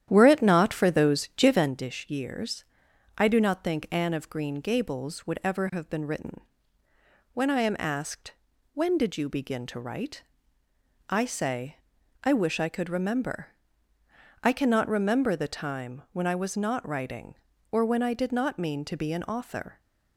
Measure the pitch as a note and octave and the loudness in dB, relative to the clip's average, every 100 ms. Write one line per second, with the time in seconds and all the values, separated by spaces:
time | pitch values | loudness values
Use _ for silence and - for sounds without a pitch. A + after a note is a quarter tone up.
0 | _ G3 B3+ D4+ G#3+ E3+ G#3 - F#3 D#3+ | _ 8 10 10 6 6 4 2 2 6
1 | D3 C#3+ - - B3+ F#3+ C#3+ C3 C3 - | 4 2 -2 4 4 6 0 -2 -8 -10
2 | - C#3+ B2 - A3+ - _ _ _ _ | -8 -6 -6 -8 -8 -10 _ _ _ _
3 | _ - G#3+ A3+ G#3+ F#3 F#3 D#3 - E3+ | _ 0 4 6 4 0 -2 -4 -4 -2
4 | E3+ D#3+ - - D3 C#3+ G3 B3 G3+ C3 | -2 -2 -6 -6 -4 -4 -2 -2 -2 -6
5 | C3+ - - E3 F#3+ F#3+ F#3+ F3+ D#3 D#3 | -8 -10 -8 -4 -2 -2 -4 -4 -6 -6
6 | D3 D#3 - - _ _ _ _ _ _ | -4 -6 -8 -14 _ _ _ _ _ _
7 | _ _ _ - C4+ C4+ A3 G3+ D#3 C#3+ | _ _ _ -4 0 2 0 0 -4 -4
8 | D#3 - - _ _ _ _ C#4 F4 F4 | -6 -12 -18 _ _ _ _ -4 0 2
9 | A3+ - C#3+ C#3+ C3 B2+ B2 B2 B2 A#2+ | 0 -2 -4 -4 -4 -8 -6 -10 -10 -8
10 | C4+ - _ _ _ _ _ _ _ _ | -8 -10 _ _ _ _ _ _ _ _
11 | - G3 B3 - D3 B2 C3 - _ _ | -4 -2 -2 -2 -2 -2 -8 -14 _ _
12 | _ _ B3+ C4+ E3 - D#3+ - E3+ F3+ | _ _ 0 2 2 0 -4 -2 -4 -2
13 | F#3 B3 G3+ - - _ _ _ _ _ | -2 -2 -4 -8 -12 _ _ _ _ _
14 | _ _ - _ B3 B3+ C4+ A3 - G#3+ | _ _ -20 _ -2 2 2 2 2 0
15 | G3 B3 B3+ E3 D3 - D3 C3+ B2 C3 | 2 2 2 0 -4 -6 -6 -6 -8 -12
16 | - F3+ F3+ F3+ F#3+ G#3 G#3 B3 - C#3+ | -10 -4 -2 -2 -4 -2 -2 -4 -4 -6
17 | C3 A#2+ G1+ - _ _ _ A3 A3+ A#3 | -6 -10 -14 -20 _ _ _ 0 2 2
18 | A#3+ A#3+ B3+ B3 C4+ - E3+ C#3+ D3 D#3+ | 0 -2 -2 0 -2 -2 -4 -4 -6 -6
19 | D3+ E3 - G3+ - G#2+ - - _ _ | -4 -4 -4 -8 -8 -10 -10 -18 _ _
20 | _ | _